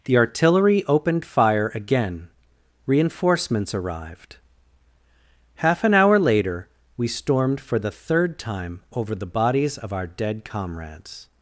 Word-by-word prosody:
The 130 Hz, -2 st, +3 dB
artillery 180 Hz, -, +4 dB
opened 160 Hz, +3 st, +1 dB
fire 110 Hz, 0 st, +2 dB
again; 100 Hz, -6 st, -3 dB, 0.6 s
reinforcements 155 Hz, -, +1 dB
arrived. 80 Hz, -4 st, -9 dB, 1.2 s
Half 165 Hz, +4 st, +1 dB
an 220 Hz, -2 st, +4 dB
hour 200 Hz, +2 st, +7 dB
later 105 Hz, -, +1 dB, 0.3 s
we 120 Hz, -, -1 dB
stormed 130 Hz, +2 st, -1 dB
for 120 Hz, -, -3 dB
the 105 Hz, -1 st, -4 dB
third 165 Hz, -, -1 dB
time 90 Hz, -5 st, -8 dB
over 110 Hz, -3 st, -5 dB
the 100 Hz, -, -9 dB
bodies 125 Hz, +10 st, 0 dB
of 110 Hz, -6 st, -12 dB
our 95 Hz, -2 st, -5 dB
dead 105 Hz, +5 st, -6 dB
comrades. 80 Hz, -6 st, -11 dB
115 Hz, 125 wpm, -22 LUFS, 100-160 Hz, 1.2 s, hour